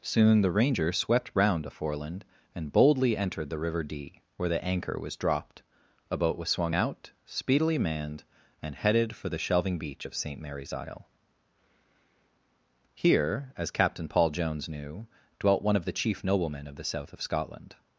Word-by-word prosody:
Soon 110 -1 +6
the 95 -2 +3
Ranger 110 - +3
swept 120 +7 +1
round 95 -6 +3
a - - -7
foreland 75 +5 -6 0.3
and 80 -4 -7
boldly 130 -5 +6
entered 90 -7 -3
the 80 - -4
river 85 +1 -2
Dee, 75 -1 -10
where 90 - -2
the 85 - 0
anchor 90 0 -2
was - - -6
dropped. - - -2 0.5
A - - -1
boat 85 -1 +1
was 85 0 -5
swung 85 -1 +1
out, - - -1
speedily 155 +4 +2
manned, 75 - -3 0.4
and 75 -3 -7
headed 110 +5 +3
for 95 - -6
the 80 - -3
shelving 90 +2 +1
beach 75 -4 -8
of - - -10
Saint 70 0 -4
Mary's 70 -2 -8
Isle. - - -9 1.9
Here, 115 - +2
as 85 -2 -3
Captain - - +1
Paul 80 -1 +3
Jones 80 -1 -3
knew, 75 +8 -9 0.3
dwelt 100 -1 +3
one 105 -1 +4
of 85 - -4
the - - -3
chief 105 -5 -1
noblemen 85 -7 -1
of 70 0 -13
the - - -11
south 70 -1 -4
of - - -16
Scotland. - - -5
85 Hz, 175 wpm, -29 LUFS, 75-105 Hz, 1.9 s, Soon